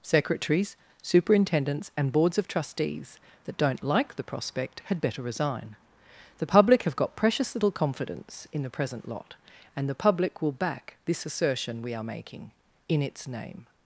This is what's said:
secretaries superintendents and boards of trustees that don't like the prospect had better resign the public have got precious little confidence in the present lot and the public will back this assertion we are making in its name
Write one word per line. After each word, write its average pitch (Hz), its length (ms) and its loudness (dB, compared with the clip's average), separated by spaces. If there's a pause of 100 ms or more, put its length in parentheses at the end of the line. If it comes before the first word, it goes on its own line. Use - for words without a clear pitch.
secretaries 160 720 0 (260)
superintendents 170 920 4
and 139 160 0
boards 160 260 4
of 196 100 -2
trustees 151 720 -6 (260)
that - 120 -8
don't 135 260 0
like 175 320 0
the - 80 -6
prospect - 600 -8
had 175 160 -2
better 135 200 -2
resign 117 540 -4 (640)
the 156 80 -2
public 208 360 8
have 151 120 -2
got - 200 -2
precious - 380 0
little 202 180 2
confidence - 800 -4
in 147 120 -4
the 131 60 -6
present 123 380 -4
lot - 280 -10 (400)
and 139 120 -2
the 135 80 -2
public 180 460 2
will 151 100 0
back 151 540 -6
this - 200 -2
assertion 127 580 -2
we 120 100 -6
are 110 100 -6
making 110 480 -10 (380)
in 156 120 2
its - 260 -6
name 117 400 -12 (180)